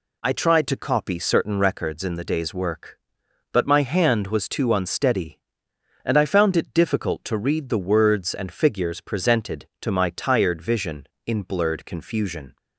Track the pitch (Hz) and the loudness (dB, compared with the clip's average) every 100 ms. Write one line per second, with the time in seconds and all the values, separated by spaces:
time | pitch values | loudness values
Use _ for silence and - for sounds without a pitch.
0 | _ _ 123 131 170 165 151 131 - 120 | _ _ -4 -2 2 2 2 -6 0 -2
1 | - 85 - 110 104 101 98 - 80 78 | 0 -4 0 0 0 0 0 0 -6 -4
2 | 92 85 85 87 82 92 92 82 - - | -4 -4 -2 -2 -2 -4 -4 -4 -12 -20
3 | _ _ _ _ _ 127 123 147 127 170 | _ _ _ _ _ -2 2 2 2 2
4 | 160 110 95 107 - - 127 104 92 - | 2 2 0 -4 -4 -2 0 0 0 0
5 | 131 104 80 _ _ _ _ _ _ _ | 0 0 -4 _ _ _ _ _ _ _
6 | - 135 151 202 208 175 - - 170 131 | 0 2 4 4 4 2 0 2 2 2
7 | 101 82 - 110 117 156 131 110 90 107 | 0 -4 -2 -2 0 -2 -2 -2 2 4
8 | 107 104 90 - 95 - 151 95 85 85 | 4 2 -2 -8 -8 0 0 2 -4 -4
9 | - 98 113 117 - 78 - _ - 95 | -6 -2 2 0 0 -10 -10 _ -2 0
10 | 90 - - 127 95 85 85 117 87 76 | 0 -2 0 2 2 0 -2 -2 -2 -8
11 | 69 _ - 110 92 92 82 80 - 87 | -14 _ -4 -4 -2 -2 0 -2 -6 -10
12 | - 110 101 82 69 _ _ | -4 -4 -4 -6 -12 _ _